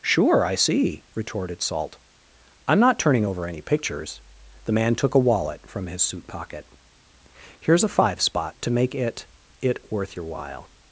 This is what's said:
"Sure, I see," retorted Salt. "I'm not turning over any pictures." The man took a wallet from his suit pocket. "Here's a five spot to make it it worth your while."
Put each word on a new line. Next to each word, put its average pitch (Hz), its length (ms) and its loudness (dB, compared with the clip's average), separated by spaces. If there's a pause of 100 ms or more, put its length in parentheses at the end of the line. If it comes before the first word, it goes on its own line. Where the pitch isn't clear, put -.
"Sure, 180 400 4
I 92 120 0
see," 156 580 0
retorted 92 480 -6
Salt. 78 380 -6 (720)
"I'm 160 100 6
not 240 200 4
turning 123 260 4
over 90 240 -2
any 80 140 -8
pictures." 78 600 -4 (440)
The 107 60 0
man 113 220 2
took 127 220 0
a 131 80 6
wallet 87 420 0
from 95 220 -6
his 87 160 -2
suit - 240 -6
pocket. 82 400 -12 (920)
"Here's 175 240 4
a 202 60 0
five 104 320 2
spot - 400 -4
to 120 80 -2
make 123 240 2
it 127 320 -6 (340)
it 127 300 -4
worth 98 260 -4
your 85 100 -8
while." 73 440 -10 (220)